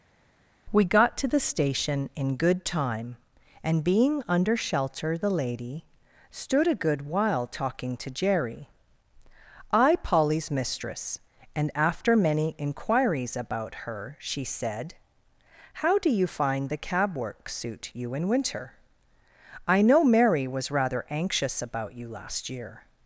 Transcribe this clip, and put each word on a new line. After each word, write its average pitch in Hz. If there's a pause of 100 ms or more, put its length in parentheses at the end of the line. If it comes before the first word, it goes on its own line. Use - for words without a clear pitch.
(720)
We 208
got 214
to 269
the 285
station 139
in 135
good 180
time, 120 (460)
and 160
being 247
under 180
shelter 156
the 202
lady 123 (460)
stood 294
a 311
good 147
while 160
talking 127
to -
Jerry. 143 (1040)
I 262
Polly's 156
mistress, - (340)
and 147
after 165
many 156
inquiries 151
about 113
her 110
she -
said: 120 (920)
"How 370
do 349
you 190
find 135
the 147
cab 190
work 117
suit -
you 120
in 156
winter? 220 (960)
I 196
know 277
Mary 220
was 131
rather 131
anxious 151
about 117
you 120
last -
year." 117 (200)